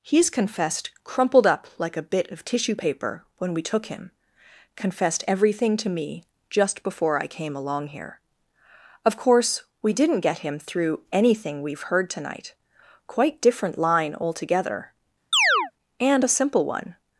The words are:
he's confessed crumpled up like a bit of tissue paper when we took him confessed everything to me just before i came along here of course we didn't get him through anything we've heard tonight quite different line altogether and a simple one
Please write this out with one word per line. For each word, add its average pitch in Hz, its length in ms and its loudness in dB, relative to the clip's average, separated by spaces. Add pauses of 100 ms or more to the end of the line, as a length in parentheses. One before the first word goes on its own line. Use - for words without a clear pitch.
he's 330 300 2
confessed 190 580 -2 (140)
crumpled 254 420 4
up 165 220 2 (100)
like 165 180 -6
a 160 60 -4
bit 180 300 -2
of 165 120 -16
tissue 233 320 -2
paper 160 520 -4 (140)
when 180 140 -4
we 165 80 -2
took 220 260 -2
him - 240 -12 (640)
confessed 175 520 -2
everything 208 480 2
to 214 140 -4
me 160 360 -6 (240)
just - 340 0
before 160 380 -2
i - 60 -6
came 151 300 -8
along 143 320 -6
here 135 320 -16 (840)
of 220 120 2
course 240 460 2 (200)
we 214 100 2
didn't 285 280 2
get 165 180 0
him 147 180 -6
through 160 440 -4 (100)
anything 202 500 2
we've 147 220 -8
heard 180 260 0
tonight - 460 -10 (540)
quite - 320 0
different 233 360 2
line 165 380 2
altogether 165 760 -4 (1080)
and 262 240 4
a 254 40 2
simple 262 360 2
one - 320 -6 (240)